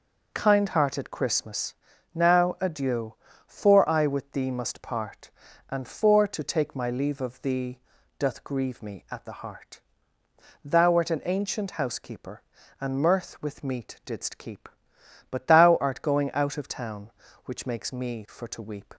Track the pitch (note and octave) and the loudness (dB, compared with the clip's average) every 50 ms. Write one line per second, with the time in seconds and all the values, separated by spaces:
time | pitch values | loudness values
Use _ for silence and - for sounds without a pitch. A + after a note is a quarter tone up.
0 | _ _ _ _ _ _ _ - - A3 G#3 G#3 G3+ F#3+ - E3 D3 C3+ - D3 | _ _ _ _ _ _ _ 0 2 4 4 4 2 0 0 0 0 0 -2 -6
1 | B2 - - - C#3+ A#2 - - - A2 G#2 - - - _ _ _ _ _ _ | -8 -8 -4 -2 -2 0 0 -4 -6 -6 -8 -8 -8 -8 _ _ _ _ _ _
2 | _ _ _ D#3+ E3+ E3+ F3+ F3+ F3 F3+ F3+ _ F#3+ F#3 D#3 - C#3 C3 B2 A#2 | _ _ _ 2 4 6 6 4 4 2 0 _ -4 -4 -2 -2 -2 0 0 -2
3 | A2+ A2+ - _ _ _ - _ _ _ - - - G#3 G3+ G3+ - - D#3+ D#3 | -4 -8 -12 _ _ _ -20 _ _ _ -20 2 4 6 8 8 6 4 2 2
4 | D3+ C#3+ C#3 C#3 - _ - C#3 C3 C3 B2+ B2 A#2+ - - - - - B2 A2+ | 2 2 0 -2 -6 _ -4 -4 -4 -2 -4 -4 -6 -6 -8 -10 -10 -6 -4 -4
5 | G#2+ G#2 - _ - - _ _ - - - - _ _ C#3 C3+ B2+ - - - | -4 -6 -12 _ -20 -20 _ _ -20 -20 -20 -20 _ _ -8 -8 -8 -10 -6 2
6 | - G#3+ G#3 G#3 G#3 G3 - - - - - E3 D3 C#3+ _ C3 B2 B2 B2 B2+ | 4 6 6 6 4 2 -2 -6 -6 -2 0 -2 -2 -2 _ -4 -4 -2 -2 -2
7 | C#3+ D3 C#3+ - C3+ A#2+ - - - C3+ C3 C3 B2+ B2 B2+ _ _ _ _ _ | -2 -2 -2 -2 -6 -6 -6 -6 -4 -2 -2 -2 -4 -6 -8 _ _ _ _ _
8 | _ _ _ _ D3 C3+ - - _ - C#3+ C3+ C3+ C3 A#2+ - A2 G#2 G2+ - | _ _ _ _ -2 -2 -2 -4 _ -6 -4 -2 -2 -4 -6 -8 -10 -10 -10 -12
9 | _ _ B2 A#2 _ - G#2+ - - A2 G2+ - - _ - - _ _ _ _ | _ _ -12 -12 _ -14 -14 -10 -12 -12 -12 -14 -18 _ -20 -20 _ _ _ _
10 | _ _ _ _ _ _ _ _ _ - - _ _ D3 D#3+ E3+ F3 F3 E3+ E3+ | _ _ _ _ _ _ _ _ _ -20 -20 _ _ 2 4 6 6 6 4 2
11 | E3 - E3+ C#3+ - F3 F#3 G3 G#3 - - A3 G3+ F#3 - - C#3+ B2 - - | 2 0 -2 -2 -2 -2 -2 -2 -2 -4 -4 -6 -6 -6 -4 -4 -4 -4 -4 -8
12 | - - A2+ - - - G#2 - _ _ _ _ - _ _ _ C#3 C3+ C3+ C3+ | -10 -12 -14 -12 -12 -16 -16 -16 _ _ _ _ -20 _ _ _ -6 -4 -2 0
13 | C#3+ E3 F#3+ F#3 - - - - - D3 - - - C3+ C3 B2 - - - _ | 2 2 2 2 -2 -10 -14 -8 -8 -8 -8 -6 -6 -6 -6 -6 -8 -12 -20 _
14 | _ - A#2 G2+ - - - _ - A#2+ G#2 - _ - _ _ _ _ _ _ | _ -8 -8 -6 -6 -10 -10 _ -12 -12 -12 -12 _ -20 _ _ _ _ _ _
15 | _ - - - _ _ - B2+ _ - D#3+ D#3+ E3+ F3 F3 - C3+ C#3 B2+ - | _ -20 -20 -20 _ _ -8 -6 _ 8 8 10 10 8 6 4 2 -2 -4 -2
16 | - D3+ C#3+ D3 C#3+ C#3 - C#3+ C#3+ C#3+ - D3+ C3+ - - - B2 A2+ G#2+ G#2 | -2 0 0 0 0 -2 -2 -2 -2 -2 -4 -8 -10 -10 -10 -8 -8 -8 -8 -10
17 | G2+ G#2 _ _ - - - _ _ - B2 - - C3 A#2+ A2 - - C3+ B2 | -12 -14 _ _ -20 -20 -20 _ _ -10 -10 -8 -6 -6 -6 -6 -6 -8 -6 -4
18 | B2+ B2 A#2+ A2+ G2+ - - - A#2+ A2+ - - G#2 G#2+ G#2+ G2+ - _ - | -4 -4 -6 -6 -10 -14 -12 -12 -10 -10 -10 -12 -10 -10 -10 -10 -12 _ -20